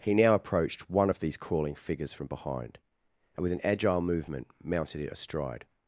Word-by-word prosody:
He 105 - +2
now 110 +1 +9
approached 105 - +1
one 100 +2 +5
of 95 - +2
these 80 -2 -2
crawling 75 -1 -1
figures - - -5
from - - -9
behind 65 -4 -7 0.6
and - - -4
with 90 - +1
an 90 - -2
agile 95 -3 +3
movement 85 -3 -2 0.2
mounted 80 -3 -2
it 70 - -5
astride. - - -5
90 Hz, 185 wpm, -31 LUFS, 75-100 Hz, 0.6 s, now